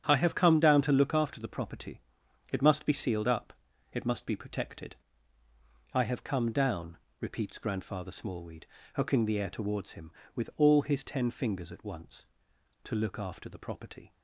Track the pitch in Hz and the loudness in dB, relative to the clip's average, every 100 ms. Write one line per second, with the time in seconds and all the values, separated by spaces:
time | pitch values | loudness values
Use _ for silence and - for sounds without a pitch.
0 | - 139 - - 175 160 156 147 139 139 | 2 4 2 4 6 6 6 6 4 4
1 | 139 156 151 - 107 - 110 - - - | 4 2 -2 -6 -8 -6 -6 -8 -12 -14
2 | _ _ _ _ _ 127 143 143 - 143 | _ _ _ _ _ 4 4 4 0 0
3 | - 107 110 113 - - _ _ _ 123 | 0 0 2 0 -4 -20 _ _ _ -4
4 | 117 120 - 104 - - - - - - | -2 -4 -4 -6 -4 -6 -6 -8 -14 -16
5 | _ _ _ _ _ _ _ _ _ 131 | _ _ _ _ _ _ _ _ _ -2
6 | 113 123 - 135 117 113 135 92 85 85 | 0 -2 -2 0 0 2 0 0 -6 -14
7 | _ _ 110 - 104 - - 98 - 95 | _ _ -8 -4 -6 -4 -4 -4 -4 -8
8 | 90 - 104 87 85 82 - - - - | -6 -8 -8 -8 -10 -14 -16 -20 -8 -4
9 | 120 123 107 104 98 - 104 104 - - | 0 2 2 0 -2 -4 -4 -4 -6 -14
10 | 80 - - - 113 - 147 151 139 143 | -16 -18 -10 -6 -6 4 6 6 4 -2
11 | - 135 120 - 120 92 85 101 104 82 | -2 -2 -2 0 -2 -2 -6 -10 -10 -10
12 | - - - _ _ _ _ _ - 107 | -12 -18 -20 _ _ _ _ _ -4 -2
13 | 107 - 95 92 90 92 - 101 110 - | -2 -4 -8 -8 -14 -12 -10 -10 -10 -14
14 | - _ | -18 _